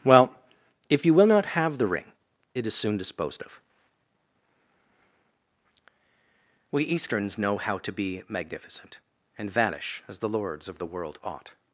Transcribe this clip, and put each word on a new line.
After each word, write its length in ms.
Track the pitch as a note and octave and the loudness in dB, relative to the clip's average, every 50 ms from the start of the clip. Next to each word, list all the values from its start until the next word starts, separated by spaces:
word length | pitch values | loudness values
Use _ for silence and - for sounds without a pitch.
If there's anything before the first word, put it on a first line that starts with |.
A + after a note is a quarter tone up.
| _ | _
Well, 280 | C3+ B2+ B2+ B2+ B2+ - - _ _ _ _ _ _ _ _ _ _ | 10 10 10 8 6 0 -20 _ _ _ _ _ _ _ _ _ _
if 160 | D3 C#3+ - | 0 2 4
you 80 | E3+ D#3 | 4 6
will 140 | F3 G3+ | 6 6
not 200 | A3 G#3+ G#3 F#3+ | 6 6 4 2
have 300 | - - F3 D#3+ E3 D3 | 0 -2 -2 -2 -2 0
the 100 | B2+ A#2+ | -2 0
ring, 180 | F#2+ F2 D2+ - - _ _ _ _ _ _ _ _ _ | 0 0 -4 -6 -12 _ _ _ _ _ _ _ _ _
it 100 | B2+ A2+ | -6 -4
is 80 | A2 - | -4 -4
soon 240 | - - G#2+ G#2+ | -2 -2 -2 -2
disposed 440 | G2 F#2 - - - E2 C#2+ - - | -2 -4 -8 -6 -6 -6 -6 -6 -10
of. 180 | - - - - _ _ _ _ _ _ _ _ _ _ _ _ _ _ _ _ _ _ _ _ _ _ _ _ _ _ _ _ _ _ _ _ _ _ _ _ _ _ _ _ _ _ _ _ _ - _ _ _ _ _ _ _ _ _ _ _ _ _ _ _ _ | -16 -16 -18 -20 _ _ _ _ _ _ _ _ _ _ _ _ _ _ _ _ _ _ _ _ _ _ _ _ _ _ _ _ _ _ _ _ _ _ _ _ _ _ _ _ _ _ _ _ _ -20 _ _ _ _ _ _ _ _ _ _ _ _ _ _ _ _
We 120 | - C#3+ D#3 | -2 -2 -2
Easterns 540 | - E3+ E3 - - B2 G#2+ G2+ G2+ F#2 | 0 -2 -4 -2 -4 -4 -4 -4 -4 -4
know 200 | A2 G#2 G2+ G#2 | -2 -2 -2 -2
how 200 | G2 - A2+ G2+ F#2 | -2 -4 -6 -6 -6
to 120 | - - | -6 -8
be 320 | F#2+ G2+ G2 F#2+ F#2 F#2 - | -6 -6 -6 -6 -6 -10 -10
magnificent, 720 | _ G#2 F#2 E2 D#2 D#2+ D#2+ - - - - - - - - _ _ _ _ _ _ _ | _ -8 -8 -8 -8 -12 -14 -12 -14 -16 -16 -16 -18 -20 -20 _ _ _ _ _ _ _
and 140 | - G#2+ G2+ | -10 -10 -2
vanish 520 | F#2+ A#2 A2+ G2+ D#2 C#2+ - - - - - | 0 0 0 0 -2 -8 -10 -10 -12 -12 -14
as 120 | - G2+ F#2 | -16 -8 -6
the 100 | A2+ G#2+ | -4 -2
lords 380 | G#2+ A2 G#2 F#2 D#2 D2+ - | -2 -2 -4 -4 -8 -8 -12
of 100 | F#2+ F2+ | -14 -10
the 80 | - F2+ | -8 -10
world 320 | E2 F2 F2+ E2+ D#2 D2+ - - | -8 -6 -8 -8 -8 -10 -10 -12
ought. 280 | - D#2+ C2+ - - _ _ _ _ | -12 -12 -12 -16 -20 _ _ _ _